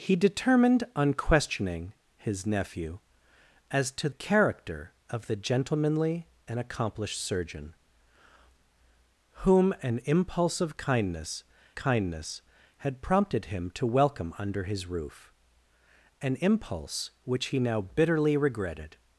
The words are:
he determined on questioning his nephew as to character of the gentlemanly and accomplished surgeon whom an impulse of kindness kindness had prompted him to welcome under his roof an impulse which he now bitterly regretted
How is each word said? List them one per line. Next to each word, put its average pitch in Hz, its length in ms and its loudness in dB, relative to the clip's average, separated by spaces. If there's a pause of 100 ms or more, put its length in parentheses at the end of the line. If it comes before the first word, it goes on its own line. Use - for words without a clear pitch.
he 190 140 2
determined 247 680 4 (120)
on 143 180 2
questioning 95 800 0 (240)
his 98 300 -6
nephew 92 500 -4 (720)
as 135 220 -2
to - 180 -4
character 120 840 0 (180)
of 117 180 -8
the 110 100 -2
gentlemanly 156 880 0 (180)
and 117 140 -6
accomplished 110 640 -4
surgeon 80 500 -6 (1700)
whom 190 380 6
an 123 220 -2
impulse 175 560 0
of 160 160 -2
kindness 95 680 -2 (280)
kindness 92 720 -2 (340)
had 135 240 -6
prompted 190 460 0
him 92 240 -6
to - 160 -2
welcome 120 500 2
under 101 280 -4
his 95 200 -6
roof 87 480 -8 (880)
an 131 140 0
impulse 165 760 -2 (140)
which 127 240 -2
he 139 120 0
now 117 220 2
bitterly 151 560 2
regretted 95 600 -2 (220)